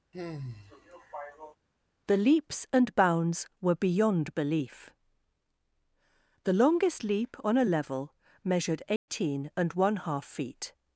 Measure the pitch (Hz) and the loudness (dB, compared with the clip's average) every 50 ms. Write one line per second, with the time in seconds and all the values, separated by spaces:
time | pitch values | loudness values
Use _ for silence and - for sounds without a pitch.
0 | _ _ _ 180 175 170 160 143 135 127 113 101 98 98 - - _ - - - | _ _ _ -10 -10 -8 -8 -8 -10 -10 -12 -14 -18 -20 -20 -20 _ -20 -20 -20
1 | - _ - 147 143 143 - 151 156 156 - _ _ _ _ _ _ _ _ _ | -20 _ -12 -12 -12 -12 -14 -18 -20 -20 -20 _ _ _ _ _ _ _ _ _
2 | _ - 202 196 202 254 311 320 - _ - - - _ - 254 254 226 _ - | _ 0 0 2 4 4 4 4 2 _ -16 -16 -8 _ 2 2 2 2 _ 4
3 | 190 180 165 165 165 170 170 - - - _ _ 185 180 175 - 202 185 170 190 | 4 4 4 2 2 0 -2 -4 -8 -14 _ _ 0 0 0 2 0 0 2 2
4 | 220 220 196 170 151 - - 170 147 143 160 160 135 117 - - - - _ _ | 2 2 2 0 -2 -2 -2 -4 -2 0 -2 -2 -4 -6 -10 -20 -20 -20 _ _
5 | _ _ _ _ _ _ _ _ _ _ _ _ _ _ _ _ _ _ _ _ | _ _ _ _ _ _ _ _ _ _ _ _ _ _ _ _ _ _ _ _
6 | _ _ _ _ _ _ _ _ _ 196 185 190 240 294 339 339 392 359 - - | _ _ _ _ _ _ _ _ _ 0 4 4 4 4 4 4 2 0 -2 -4
7 | - 202 208 202 233 - - - - 214 226 262 254 202 170 156 143 - 135 131 | -4 -2 -2 -2 -2 -6 -8 -6 -2 0 2 2 2 2 0 0 -2 -4 -6 -6
8 | 139 147 _ _ _ _ _ _ _ 185 185 175 - - 160 156 - - 208 - | -6 -8 _ _ _ _ _ _ _ -2 0 0 0 -2 -4 -4 -2 -4 -4 -4
9 | _ _ - - 190 151 139 139 139 151 _ 185 175 165 - 175 185 202 214 185 | _ _ -6 -4 -2 -2 -2 -4 -6 -6 _ -2 -2 0 2 2 2 2 0 -2
10 | - 170 147 139 - - - - 135 120 - _ - - _ _ _ _ _ | -4 -4 -4 -6 -6 -10 -8 -8 -8 -8 -8 _ -14 -16 _ _ _ _ _